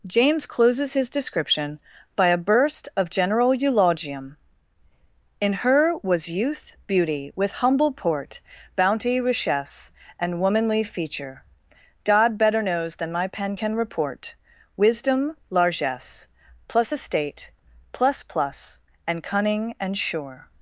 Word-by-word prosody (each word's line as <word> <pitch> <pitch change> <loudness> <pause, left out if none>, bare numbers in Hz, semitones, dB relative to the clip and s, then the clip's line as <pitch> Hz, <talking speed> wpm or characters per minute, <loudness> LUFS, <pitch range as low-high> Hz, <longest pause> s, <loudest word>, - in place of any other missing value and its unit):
James 280 - +3
closes 250 +4 +3
his 265 -3 +2
description 150 - 0 0.4
by 185 -3 +5
a 175 0 +2
burst 255 - +2
of 190 -4 -1
general 220 +8 +3
eulogium: 170 - +1 1.0
In 205 -1 +1
her 280 +10 +4
was 180 - 0
youth, 225 - -4
beauty, 155 -8 0
with 200 +1 0
humble 270 +6 +2
port, 165 - -4 0.4
Bounty, 220 +7 +2
richesse, 225 - -1 0.3
and 175 0 -3
womanly 220 +3 +2
feature: 155 -9 -6 0.6
God 215 +2 +5
better 220 0 +3
knows 170 -4 -2
than 165 0 -6
my 175 +2 -1
pen 200 +1 -5
can 215 +2 -3
report, 230 -1 -4 0.4
Wisdom, 260 +8 +2
largesse, 175 -8 0 0.4
plus 235 +5 +1
estate, 150 - -3 0.4
plus 270 +2 +1
plus 140 -1 -4 0.3
and 170 -1 -3
cunning 210 +3 -1
and 195 0 -3
sure. 145 -7 -2
200 Hz, 120 wpm, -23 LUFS, 170-245 Hz, 1.0 s, by